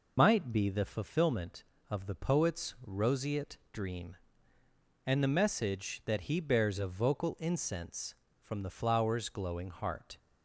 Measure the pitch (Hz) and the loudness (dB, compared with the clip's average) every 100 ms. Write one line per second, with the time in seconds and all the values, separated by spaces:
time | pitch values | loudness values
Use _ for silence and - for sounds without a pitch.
0 | _ - 160 226 143 110 101 98 98 - | _ 6 6 6 2 2 2 2 -2 -2
1 | 101 - 170 113 87 - - _ _ 101 | -4 0 2 0 -4 -10 -20 _ _ -6
2 | 98 95 - 143 165 - - - 123 98 | -4 -6 2 4 2 0 -12 -12 -10 0
3 | 110 135 139 143 143 - _ 113 95 90 | 2 2 -2 -4 -6 -14 _ -6 -4 -4
4 | 87 90 _ _ _ _ _ _ _ _ | -8 -14 _ _ _ _ _ _ _ _
5 | - 135 139 151 208 - 104 95 - - | 0 2 4 2 2 0 -2 -2 -6 -8
6 | - 107 90 165 151 120 107 95 95 92 | -2 -2 0 -4 2 4 4 0 -4 0
7 | 120 147 165 - 160 175 - 92 82 - | 0 2 -2 -2 -2 -2 -2 -6 -6 -10
8 | - - _ _ - 104 95 - 113 113 | -12 -14 _ _ -8 -6 -6 -2 2 2
9 | 113 117 104 - 92 87 92 - 98 - | 2 0 -2 -4 -4 -4 -6 -6 -6 -6
10 | - - _ _ | -12 -20 _ _